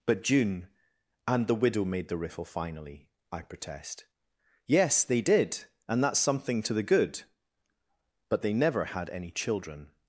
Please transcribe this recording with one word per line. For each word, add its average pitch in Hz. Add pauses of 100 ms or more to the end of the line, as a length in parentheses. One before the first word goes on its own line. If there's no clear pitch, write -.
"But 107
June 101 (580)
and 120
the 117
widow 110
made 92
the 87
riffle 82
finally," 78 (220)
I 85
protest. - (600)
"Yes, 165
they 120
did, 165 (220)
and 120
that's 139
something 127
to 113
the 107
good, 110 (1040)
but 110
they 104
never 120
had 90
any 87
children. 80 (160)